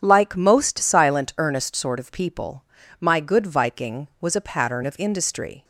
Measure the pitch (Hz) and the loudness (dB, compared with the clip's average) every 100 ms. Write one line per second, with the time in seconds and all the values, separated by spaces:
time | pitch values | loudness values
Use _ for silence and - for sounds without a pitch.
0 | 196 196 202 185 185 247 277 - - 185 | 6 6 4 2 4 4 2 -4 2 4
1 | 147 143 135 - 156 135 - - 135 123 | 4 2 -4 -4 -2 -2 -6 -6 -6 -6
2 | 139 - 175 - 95 135 _ _ - - | -8 -8 -6 -6 -10 -12 _ _ -20 -4
3 | 170 165 147 214 202 147 123 - 120 117 | 0 0 2 0 2 0 0 -2 -8 -8
4 | 147 _ 170 202 - - 120 123 135 - | -12 _ -4 -4 -4 -4 -2 -2 -6 -6
5 | 208 190 - - - 135 | -4 -2 -4 -6 -12 -12